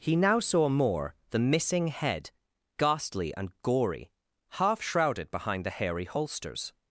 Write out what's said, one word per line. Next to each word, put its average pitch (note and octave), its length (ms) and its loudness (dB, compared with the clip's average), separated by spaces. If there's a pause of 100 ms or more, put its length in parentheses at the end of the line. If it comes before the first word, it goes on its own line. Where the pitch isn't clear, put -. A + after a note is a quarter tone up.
He D#3+ 140 2
now G3 240 4
saw E3 280 2
more G#2+ 460 2 (160)
the - 80 -2
missing D#3+ 520 2
head, B2 420 -4 (480)
ghastly D3 580 0
and F#2+ 140 -6 (100)
gory, A2 480 0 (480)
half G#3 240 2
shrouded C#3+ 480 0
behind F#2+ 340 -2
the F#2 60 -2
hairy F2+ 360 -2
holsters! - 680 -6 (160)